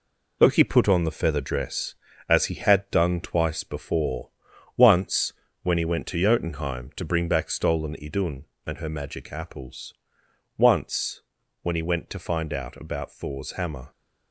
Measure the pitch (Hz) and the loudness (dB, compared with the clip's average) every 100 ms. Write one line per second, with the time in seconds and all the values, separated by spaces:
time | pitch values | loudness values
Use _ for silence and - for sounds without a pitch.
0 | _ _ _ _ 135 - - 127 104 92 | _ _ _ _ 4 6 4 4 4 2
1 | 80 - 82 73 69 71 65 - - - | 2 0 0 0 -2 -4 -4 -8 -10 -14
2 | _ - - 82 - 90 - 98 - 87 | _ -20 2 2 2 -2 2 2 4 2
3 | 87 87 - 85 80 78 - 73 - 82 | 2 0 -2 0 0 -2 -8 -10 -2 -2
4 | 73 64 - _ _ - - - 120 90 | 0 -4 -8 _ _ -20 -14 6 6 6
5 | 101 - - _ _ _ 90 85 82 85 | 2 -6 -6 _ _ _ 0 0 0 -2
6 | - 87 98 117 82 71 73 64 65 - | -2 0 2 2 0 -4 -6 -6 -10 -10
7 | 82 85 85 82 - - 87 82 78 73 | -2 -2 2 0 0 -2 0 0 -2 -6
8 | 76 98 90 67 69 _ - 78 80 78 | -4 -2 -2 -4 -12 _ -10 -6 -6 -6
9 | 71 - - 78 80 73 64 - - _ | -6 -10 -10 -10 -8 -10 -10 -12 -16 _
10 | _ _ _ _ _ - 123 90 - - | _ _ _ _ _ 2 4 4 -2 -8
11 | - - _ _ _ _ 87 85 82 85 | -8 -10 _ _ _ _ -4 -2 0 -2
12 | - 95 - 82 80 73 62 - 76 73 | -2 -10 -4 -4 -2 -4 -6 -10 -8 -6
13 | 69 _ 78 69 73 - 87 69 65 _ | -6 _ -8 -6 -8 -6 -6 -6 -12 _
14 | _ _ _ | _ _ _